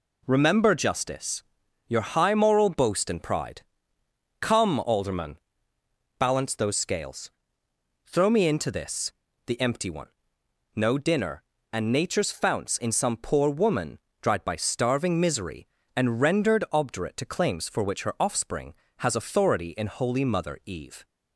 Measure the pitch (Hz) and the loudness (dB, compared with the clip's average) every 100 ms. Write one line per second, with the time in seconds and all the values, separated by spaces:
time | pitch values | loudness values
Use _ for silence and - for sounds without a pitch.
0 | _ _ - 131 151 208 214 160 110 - | _ _ 2 4 6 4 4 4 0 -2
1 | - 69 - - _ _ _ _ _ 113 | -6 -8 -8 -8 _ _ _ _ _ -2
2 | 101 165 180 214 214 214 208 156 120 98 | 0 2 2 4 4 4 2 2 0 0
3 | - 87 - 92 62 - _ _ _ _ | -4 -6 -2 -4 -4 -12 _ _ _ _
4 | _ _ _ _ - 220 214 131 - 107 | _ _ _ _ 2 4 4 0 2 0
5 | 98 92 76 71 _ _ _ _ _ _ | 0 -4 -6 -12 _ _ _ _ _ _
6 | _ _ 127 131 135 - 104 - - 90 | _ _ 0 2 -2 -2 -2 -2 -4 -4
7 | 69 - - _ _ _ _ _ _ _ | -6 -12 -18 _ _ _ _ _ _ _
8 | _ 170 196 233 170 151 - 92 69 - | _ 2 4 4 4 2 -2 -6 -8 -8
9 | - _ _ _ - 120 123 117 98 76 | -8 _ _ _ -8 -2 -2 -2 -8 -8
10 | - _ _ _ _ _ _ - 110 139 | -16 _ _ _ _ _ _ 0 0 2
11 | 165 160 90 71 _ _ _ 113 110 131 | 0 0 -2 -6 _ _ _ -4 0 0
12 | 180 - 202 - 196 117 - - 117 - | 0 0 -2 0 0 0 -4 -4 -2 0
13 | 127 113 - 147 143 143 220 131 78 58 | 0 -4 0 2 2 2 0 0 -4 -12
14 | _ _ - 101 - 87 - - 120 139 | _ _ 0 0 -2 -4 -4 0 0 2
15 | 180 170 175 123 85 58 - _ _ - | 0 2 0 0 -6 -10 -20 _ _ 0
16 | 127 117 143 202 208 220 180 151 135 - | 0 2 2 4 2 2 2 0 0 -6
17 | 82 - - - 147 85 - - 98 95 | -8 -8 -8 0 0 0 -4 -2 -2 -2
18 | 107 - 101 - - 80 67 - _ _ | -6 -2 -2 -2 -4 -6 -8 -18 _ _
19 | - 113 - 202 196 104 85 82 107 - | -2 -2 0 2 4 2 -2 -4 -6 -2
20 | 123 123 139 95 78 69 - 87 65 - | -2 0 0 0 -4 -12 -10 -10 -10 -18
21 | - _ _ | -20 _ _